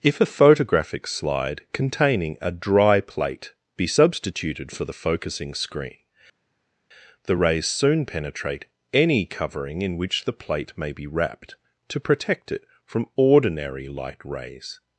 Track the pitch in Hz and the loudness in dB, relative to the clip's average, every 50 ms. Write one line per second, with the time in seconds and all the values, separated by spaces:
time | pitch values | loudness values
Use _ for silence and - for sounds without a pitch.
0 | - 147 143 - 151 - - - 147 143 151 147 139 - 90 80 76 - - - | 2 2 4 4 0 0 4 6 8 8 8 8 4 0 0 0 0 -2 -8 -10
1 | - - - - 80 76 69 67 67 67 73 - _ _ - - 135 135 - - | -8 -8 -10 -6 -4 -4 -2 -2 -4 -4 -6 -10 _ _ -4 -4 -2 -4 0 0
2 | 147 143 127 98 85 78 80 _ - 90 87 87 - 104 98 101 104 104 101 101 | 2 2 2 0 -2 -4 -6 _ -6 -6 -6 -4 0 4 4 6 6 6 6 4
3 | - - - - 73 69 67 _ - - _ _ _ _ _ - 90 85 - - | 2 -4 -6 -4 -4 -4 -4 _ -16 -20 _ _ _ _ _ -4 -4 0 4 4
4 | 147 175 170 - - 95 - - - 80 71 - 69 - - - - 71 76 - | 4 4 4 -4 -8 -8 -8 -4 -6 -6 -6 -6 -10 -12 -8 -8 -8 -8 -8 -6
5 | - 82 82 80 - 80 - - 78 71 69 - - - - 78 69 64 - _ | -2 -2 -2 -2 -4 -8 -8 -8 -8 -8 -6 -8 -8 -8 -8 -10 -10 -10 -12 _
6 | _ _ _ _ _ - _ _ _ _ _ _ _ _ _ _ _ _ - - | _ _ _ _ _ -20 _ _ _ _ _ _ _ _ _ _ _ _ -20 -20
7 | - - _ _ _ - 95 87 87 82 82 80 80 - - - 139 139 156 165 | -20 -20 _ _ _ -2 0 2 2 2 2 0 -2 -4 -2 2 2 2 2 2
8 | 139 - - 82 73 73 - - - 73 71 71 - _ _ _ _ _ - 131 | -2 -4 -6 -6 -8 -6 -10 -8 -8 -8 -8 -8 -12 _ _ _ _ _ 2 2
9 | 160 170 151 110 90 - - - 82 73 - 73 69 69 76 87 101 95 87 85 | 2 4 2 0 0 -2 -6 -6 -6 -6 -4 -8 -8 -6 -4 -4 -4 -4 -2 -4
10 | 90 92 - - - - - _ - - 78 76 - - - - 78 73 69 69 | -4 -4 -4 -4 -4 -6 -6 _ -6 -4 -4 -4 -4 -8 -8 -8 -8 -8 -8 -10
11 | 73 71 76 82 85 73 - _ - - - _ _ _ _ _ _ _ - 143 | -12 -6 -2 -2 -2 -2 -4 _ -20 -20 -20 _ _ _ _ _ _ _ -8 -8
12 | _ - 147 - - - 190 - _ - - - _ _ _ _ _ _ - 113 | _ 0 0 0 2 -4 -4 -4 _ -8 -8 -8 _ _ _ _ _ _ -4 -4
13 | 117 _ _ - 131 135 143 147 127 101 82 76 71 71 67 67 67 69 69 67 | -4 _ _ 4 6 8 8 6 6 4 -2 -4 -6 -8 -8 -10 -10 -10 -10 -10
14 | 65 67 67 _ - 69 71 65 64 64 64 64 - - - _ _ _ _ | -10 -10 -12 _ -12 -10 -10 -10 -10 -12 -16 -16 -18 -18 -20 _ _ _ _